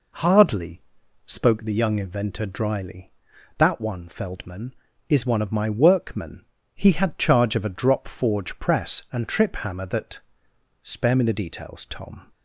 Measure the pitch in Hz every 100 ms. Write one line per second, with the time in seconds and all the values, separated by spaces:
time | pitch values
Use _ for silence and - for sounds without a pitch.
0 | _ - 175 196 196 98 85 85 _ _
1 | _ _ - - 127 113 110 104 113 104
2 | 95 101 104 - 104 - 107 104 92 92
3 | - _ _ - - - 165 175 107 92
4 | 87 - 95 92 - 90 123 - _ _
5 | _ 143 127 113 101 104 110 107 156 190
6 | - 110 82 - _ _ _ - 202 165
7 | 190 - - 127 120 113 101 90 127 135
8 | - - 120 104 92 - - 147 90 -
9 | - 123 113 - 214 - 98 92 92 117
10 | - - _ _ _ _ _ _ - -
11 | 120 131 113 110 87 - 78 - - -
12 | - - - _